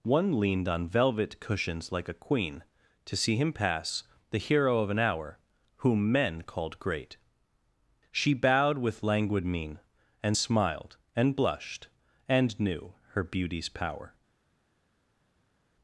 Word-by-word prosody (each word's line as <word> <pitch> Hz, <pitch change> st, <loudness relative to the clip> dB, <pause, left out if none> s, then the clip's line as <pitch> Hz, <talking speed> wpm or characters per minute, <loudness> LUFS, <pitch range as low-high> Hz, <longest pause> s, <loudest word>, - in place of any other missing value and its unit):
One 150 Hz, -, +3 dB
leaned 95 Hz, -3 st, +1 dB
on 85 Hz, -1 st, -1 dB
velvet 115 Hz, +2 st, +2 dB
cushions 85 Hz, -5 st, -3 dB
like 90 Hz, -1 st, -4 dB
a -, -, -5 dB
queen 85 Hz, -, -2 dB, 0.4 s
To -, -, -6 dB
see 115 Hz, -, +3 dB
him 150 Hz, +6 st, +1 dB
pass, 85 Hz, -, -1 dB, 0.3 s
the 110 Hz, -, 0 dB
hero 135 Hz, -3 st, +4 dB
of 105 Hz, -2 st, 0 dB
an 100 Hz, -, -1 dB
hour, 85 Hz, -11 st, 0 dB, 0.4 s
Whom 110 Hz, -4 st, +3 dB
men 125 Hz, -12 st, +2 dB
called 80 Hz, -2 st, -7 dB
great. -, -, -5 dB, 0.9 s
She 145 Hz, -, +3 dB
bowed 135 Hz, +2 st, +4 dB
with 110 Hz, -3 st, -2 dB
languid 105 Hz, -2 st, +1 dB
mien, 80 Hz, -4 st, -4 dB, 0.4 s
And 105 Hz, 0 st, +2 dB
smiled, 105 Hz, -5 st, +1 dB, 0.2 s
and 135 Hz, +4 st, +3 dB
blushed, 135 Hz, -2 st, -2 dB, 0.4 s
and 130 Hz, -5 st, +3 dB
knew 95 Hz, -7 st, -3 dB, 0.2 s
her -, -, -1 dB
beauty's 85 Hz, -3 st, -4 dB
power. -, -, -7 dB
105 Hz, 135 wpm, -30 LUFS, 90-125 Hz, 0.9 s, hero